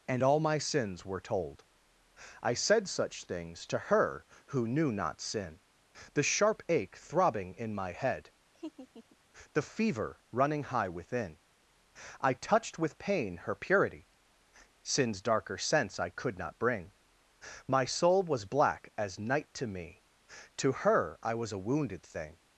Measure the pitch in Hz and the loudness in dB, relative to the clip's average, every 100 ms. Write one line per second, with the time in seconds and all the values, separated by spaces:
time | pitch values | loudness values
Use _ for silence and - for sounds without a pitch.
0 | - 127 131 151 156 151 - 151 107 87 | -2 2 4 4 2 0 0 0 -2 -6
1 | 92 95 - 101 78 71 _ _ _ _ | -6 -6 -2 -2 -2 -10 _ _ _ _
2 | _ - - - 113 123 - 220 190 - | _ -20 -20 -6 -2 -2 4 4 4 -4
3 | 104 - - 90 85 85 - 120 - 208 | -4 -4 -8 -8 -8 -12 -6 -6 2 4
4 | 101 69 _ - _ 135 113 139 156 101 | 4 0 _ -20 _ -2 0 2 2 0
5 | 80 - - 113 87 80 _ _ _ - | -2 -4 -6 -6 -6 -12 _ _ _ -20
6 | - 147 139 - 208 208 - 160 95 - | -4 -2 0 4 2 2 0 0 0 -12
7 | - 151 170 113 90 92 113 104 92 87 | -2 2 2 2 -8 -8 -6 -4 -6 -2
8 | 135 85 - _ _ _ 320 - 254 226 | -2 -2 -8 _ _ _ -14 -14 -20 -20
9 | _ _ _ - - 156 - - 220 123 | _ _ _ -20 -2 -2 -2 0 0 0
10 | 78 - _ 113 143 151 135 123 95 85 | -4 -8 _ 2 2 2 -2 -2 -2 -4
11 | 87 123 98 78 _ _ _ _ _ - | -6 -4 -6 -10 _ _ _ _ _ -20
12 | - - 135 131 - 220 - - 160 - | -18 -2 -2 0 2 2 2 -2 -4 -2
13 | - 196 104 85 - 101 - 190 120 76 | -2 0 -2 -6 -6 -6 4 4 4 -2
14 | _ _ _ _ _ - - _ - - | _ _ _ _ _ -20 -20 _ -4 2
15 | 120 98 117 110 - 95 - 156 104 - | 2 0 2 0 0 -6 0 2 0 -4
16 | 87 - 131 92 80 - 117 113 87 _ | -6 -4 -6 -4 -10 0 0 0 -6 _
17 | _ _ _ _ - - - 131 131 - | _ _ _ _ -18 -14 0 2 2 4
18 | 175 185 175 131 101 135 131 78 - - | 6 6 4 -2 0 4 4 2 -8 -6
19 | 104 98 107 147 - - 117 95 80 - | -4 -4 -2 -2 -2 -8 -6 -6 -10 -16
20 | _ _ _ - - - 139 127 196 208 | _ _ _ -20 -16 0 0 2 4 4
21 | 85 78 113 117 117 101 98 147 131 90 | 2 -4 -4 -4 -4 -4 -2 -2 -2 -6
22 | - 90 76 - _ | -10 -10 -10 -14 _